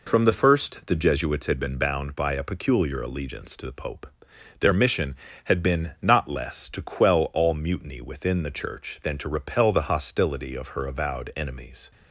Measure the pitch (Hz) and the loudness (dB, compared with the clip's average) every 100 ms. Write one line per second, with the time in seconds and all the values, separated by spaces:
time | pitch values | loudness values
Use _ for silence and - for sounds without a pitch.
0 | - 117 113 98 135 143 - - - 82 | 4 6 6 6 6 6 2 -6 -2 2
1 | 82 71 78 73 - 65 67 65 71 69 | 4 4 0 0 0 -2 -2 -2 -2 -2
2 | 71 71 73 71 - 85 - 117 76 67 | -6 -4 -2 -2 -6 -4 2 2 2 -2
3 | 60 67 67 55 - - 64 65 60 57 | -6 -6 -8 -8 -10 -8 -10 -8 -10 -10
4 | - _ - - - - 101 92 123 - | -16 _ -20 -20 -20 2 2 4 2 2
5 | 71 65 - - - 90 90 85 80 - | -4 -6 -16 -16 0 2 4 0 -2 -2
6 | 95 120 - 69 60 - - - - - | 4 4 2 -6 -6 -6 -6 -8 -10 2
7 | 107 85 76 - 82 78 80 87 76 65 | 4 6 2 2 2 0 -2 -2 -4 -10
8 | 62 67 92 90 76 - - - - - | -10 -4 -2 0 -2 -6 -8 -10 -12 -8
9 | 80 71 73 76 - - 110 92 - 73 | -6 -6 -4 -4 -2 2 4 2 0 -2
10 | - - 87 69 65 64 65 69 67 67 | 0 2 0 0 -6 -8 -8 -6 -6 -4
11 | 73 65 62 - 71 64 - - - _ | -4 -4 -8 -6 -6 -8 -12 -12 -12 _
12 | _ | _